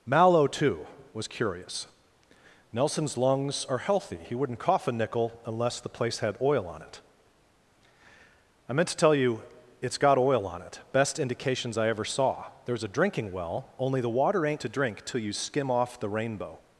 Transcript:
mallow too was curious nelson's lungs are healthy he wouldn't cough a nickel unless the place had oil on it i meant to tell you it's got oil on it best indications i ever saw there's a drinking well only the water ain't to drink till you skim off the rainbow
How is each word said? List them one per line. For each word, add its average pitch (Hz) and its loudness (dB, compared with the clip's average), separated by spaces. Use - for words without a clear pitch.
mallow 160 8
too 107 0
was 110 -6
curious 90 -6
nelson's 143 0
lungs 135 0
are 131 -2
healthy 185 -2
he - -10
wouldn't 120 -2
cough - 2
a 139 0
nickel 117 -2
unless 117 -2
the - -10
place 117 -2
had 104 -2
oil 131 0
on 78 -14
it - -18
i 117 -6
meant 165 2
to - -8
tell 156 6
you 127 2
it's 127 -4
got 139 6
oil 123 4
on 87 -10
it - -16
best 139 2
indications 123 -4
i 110 2
ever 107 -2
saw 127 0
there's 117 -4
a 104 -8
drinking 123 -2
well 90 -6
only 131 0
the 117 0
water 151 2
ain't 151 -4
to 120 -8
drink 117 -4
till 123 -4
you 104 -4
skim 139 -4
off 120 0
the 107 -4
rainbow 104 -6